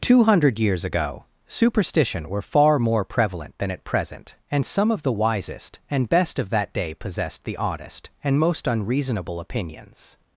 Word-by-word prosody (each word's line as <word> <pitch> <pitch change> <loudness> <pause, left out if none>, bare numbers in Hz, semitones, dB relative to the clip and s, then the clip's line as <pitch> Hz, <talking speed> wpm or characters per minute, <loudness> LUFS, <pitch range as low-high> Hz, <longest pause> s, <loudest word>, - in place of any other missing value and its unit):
Two 245 -1 +8
hundred 155 - +5
years 100 -6 +1
ago, - - -3 0.2
superstition 155 - +2
were 100 +2 -3
far 150 +6 +5
more 115 -3 +2
prevalent 95 -9 -2
than - - -3
at - - -7
present, - - -4
and 145 -3 +1
some 210 +4 +3
of 215 - -2
the 135 - +1
wisest 110 -3 -2
and 130 -5 0
best 175 +4 +2
of 95 - -2
that 105 -4 0
day 85 -6 -3
possessed - - -5
the - - -5
oddest - - -5
and 140 -1 +2
most 160 -1 +1
unreasonable 110 - -1
opinions. 85 -3 -8
120 Hz, 170 wpm, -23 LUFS, 100-150 Hz, 0.2 s, Two